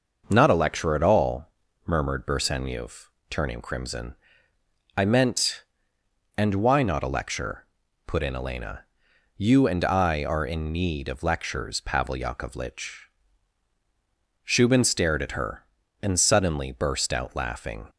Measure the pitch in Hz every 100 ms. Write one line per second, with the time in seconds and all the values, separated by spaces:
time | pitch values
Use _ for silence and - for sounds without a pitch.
0 | _ _ _ 202 143 87 78 - 82 76
1 | 85 107 65 62 - _ _ _ - 82
2 | 69 67 - 69 - 67 65 62 58 -
3 | - _ _ - 69 58 - 65 64 60
4 | 58 - _ _ _ _ _ _ _ -
5 | 98 123 127 - - - _ _ _ _
6 | _ _ _ - 104 98 113 147 117 73
7 | 65 67 - - - - _ _ _ _
8 | - - 71 65 65 62 53 52 _ _
9 | _ _ _ - 101 135 127 87 85 95
10 | 87 76 69 78 71 82 78 82 90 76
11 | 65 65 82 82 - 69 57 - - 69
12 | 65 67 62 60 62 62 62 - - -
13 | - _ _ _ _ _ _ _ _ _
14 | _ _ _ _ - - 120 127 117 -
15 | 85 73 67 - 55 - _ _ _ _
16 | 104 90 - 107 92 73 65 64 73 65
17 | - 62 64 - 62 58 64 53 55